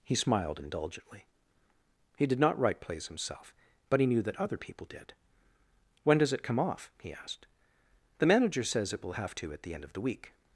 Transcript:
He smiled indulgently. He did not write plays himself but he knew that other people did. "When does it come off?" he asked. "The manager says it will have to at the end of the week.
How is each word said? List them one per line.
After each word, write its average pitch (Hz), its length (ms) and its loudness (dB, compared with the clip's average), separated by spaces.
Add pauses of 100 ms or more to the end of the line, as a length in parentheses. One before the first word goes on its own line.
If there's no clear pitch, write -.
He 131 120 0
smiled 92 440 0
indulgently. 78 640 -8 (880)
He 147 100 4
did 131 140 0
not 151 200 4
write 113 220 2
plays 80 260 -10
himself - 460 -10 (380)
but 135 80 4
he 135 80 4
knew 117 160 4
that 101 160 -4
other - 180 -4
people - 300 -14
did. - 260 -16 (920)
"When 151 140 8
does 147 160 4
it - 80 -6
come 117 160 0
off?" 160 320 -2 (140)
he 80 100 -12
asked. - 320 -14 (720)
"The 156 80 2
manager 185 380 4
says 107 300 -2
it - 100 -8
will 90 100 -8
have 101 220 -4
to 80 160 -8
at 73 120 -14
the 85 120 -8
end 73 80 -10
of 73 100 -18
the 95 80 -8
week. - 320 -6 (220)